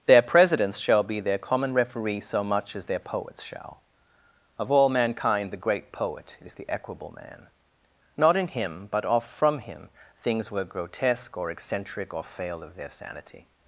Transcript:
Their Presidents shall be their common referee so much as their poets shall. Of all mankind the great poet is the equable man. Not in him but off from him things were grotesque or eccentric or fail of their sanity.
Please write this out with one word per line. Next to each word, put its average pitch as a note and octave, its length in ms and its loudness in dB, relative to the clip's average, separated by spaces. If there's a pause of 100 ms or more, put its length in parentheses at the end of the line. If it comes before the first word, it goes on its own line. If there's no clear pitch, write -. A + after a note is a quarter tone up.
Their B2 140 10
Presidents C3+ 580 4
shall G#2+ 240 4
be G#2+ 160 -4
their G2 180 0
common C3 360 0
referee A2 480 0
so G2+ 220 -2
much G2+ 320 -2
as G2 100 -8
their F#2 140 -2
poets - 440 -8
shall. - 400 -14 (760)
Of A2+ 140 -2
all C#3 180 6
mankind A#2 640 2
the G2 60 -8
great G#2 340 -2
poet - 520 -6
is - 120 -16
the - 120 -12
equable - 480 -8
man. - 320 -18 (680)
Not D#3+ 200 4
in F#3 100 -2
him F#2+ 440 -6
but G#2 140 -2
off A2+ 240 2
from D3+ 300 2
him G#2+ 300 -14 (280)
things A2+ 340 -2
were G2 140 -2
grotesque G2+ 720 -2
or E2+ 140 -4
eccentric G2 640 -6
or E2 100 -6
fail F2 400 -8
of D#2+ 120 -16
their D2 140 -10
sanity. - 600 -16 (180)